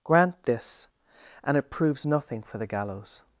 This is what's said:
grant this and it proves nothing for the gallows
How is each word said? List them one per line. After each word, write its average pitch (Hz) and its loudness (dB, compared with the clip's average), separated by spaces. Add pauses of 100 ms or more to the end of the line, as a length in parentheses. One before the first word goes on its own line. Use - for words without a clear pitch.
grant 175 4
this - -2 (560)
and 143 0
it 139 -2
proves 151 0
nothing 147 -2
for - -14
the 110 -6
gallows 101 -6 (160)